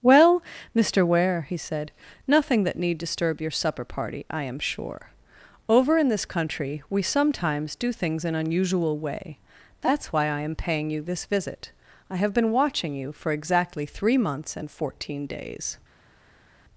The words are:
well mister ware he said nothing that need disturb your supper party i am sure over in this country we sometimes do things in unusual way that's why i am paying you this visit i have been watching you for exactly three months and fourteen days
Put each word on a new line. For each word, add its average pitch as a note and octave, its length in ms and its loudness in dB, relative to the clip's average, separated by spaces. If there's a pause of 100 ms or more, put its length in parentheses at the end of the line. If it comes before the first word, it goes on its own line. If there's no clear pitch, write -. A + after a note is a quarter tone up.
well D#4+ 380 8 (320)
mister G3+ 320 4
ware E3+ 440 2
he F3 80 -4
said D3+ 340 -6 (340)
nothing C4+ 380 4
that F3 160 0
need F3 200 0
disturb E3 420 -4
your D#3 100 -4
supper D3+ 320 -4
party - 480 -6
i D3+ 140 -4
am C3 160 -8
sure - 500 -8 (580)
over B3+ 280 6
in D4+ 100 4
this A3 180 0
country D3+ 640 -4
we G3 140 0
sometimes D#3+ 720 0
do A#3+ 160 -2
things D#3+ 320 -2
in E3 100 -2
unusual E3 640 0
way D3+ 420 -8 (420)
that's - 320 0
why D3+ 140 2
i D3 160 -2
am D#3 120 -4
paying D#3 340 -2
you D3+ 140 -4
this F3 220 -6
visit - 480 -4 (360)
i F#3+ 60 -8
have G3 180 0
been A3+ 200 2
watching A#3 420 0
you C3+ 160 -6
for D#3 220 -4
exactly D3+ 540 0
three A#3 300 0
months D#3 380 -2
and D3+ 160 -8
fourteen C#3+ 560 -6
days - 520 -10 (1000)